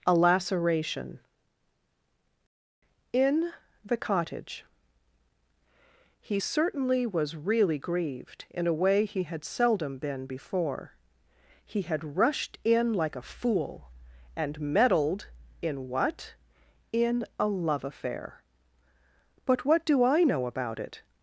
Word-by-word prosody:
A 180 - +7
Laceration 175 -2 +2 1.9
In 290 +7 +3 0.3
The 235 +3 0
Cottage 175 -7 -3 1.5
He 200 -2 -2
certainly 255 - +1
was 165 -8 -1
really 185 -1 +2
grieved 165 -5 -4
in 175 -1 -2
a - - +4
way 195 +5 +4
he 195 -3 -3
had 160 -3 -8
seldom 185 - +1
been 135 -2 -5
before. 135 +4 -4 0.7
He 205 - -3
had 155 -4 -4
rushed 270 +5 +2
in 230 +1 +4
like 160 -8 -1
a 125 - -10
fool, 190 - -2 0.5
and 150 +1 -3
meddled 160 +1 +3 0.3
in 135 -2 -4
what? 220 - -2 0.6
In 235 0 +2
a 210 - +2
love 165 -8 0
affair. 135 +1 -7 1.0
"But 255 -1 +2
what 320 +3 +4
do 275 -6 +5
I 300 +8 +5
know 135 - +3
about 120 -2 -4
it? - - -9
180 Hz, 115 wpm, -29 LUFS, 150-235 Hz, 1.9 s, A